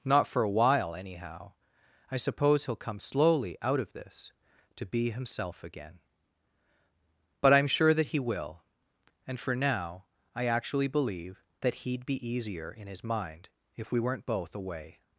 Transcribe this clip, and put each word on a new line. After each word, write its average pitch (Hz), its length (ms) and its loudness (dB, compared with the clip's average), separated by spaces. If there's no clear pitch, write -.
Not 139 240 4
for - 140 0
a 107 80 2
while, 107 460 4
anyhow. 90 560 -10
I 135 80 -2
suppose 147 480 2
he'll 120 100 -2
come 104 240 -8
slowly 139 600 2
out 135 180 0
of 107 140 -6
this - 380 -12
to 113 100 -6
be 117 260 0
himself 110 520 -6
again... 80 360 -14
but 135 120 8
I'm 139 140 6
sure 156 260 6
that 156 140 2
he 151 120 -2
will. 87 420 -4
And 127 120 -6
for 127 160 -2
now, 98 500 -2
I 123 120 -2
actually 120 420 0
believe 101 540 -2
that 127 160 0
he'd 123 300 -4
be 131 200 -4
easier 107 460 -4
in 104 160 -14
his 98 160 -12
mind 92 440 -4
if - 160 -6
we 120 80 4
weren't 123 260 -2
both 98 280 -4
away. 85 460 -8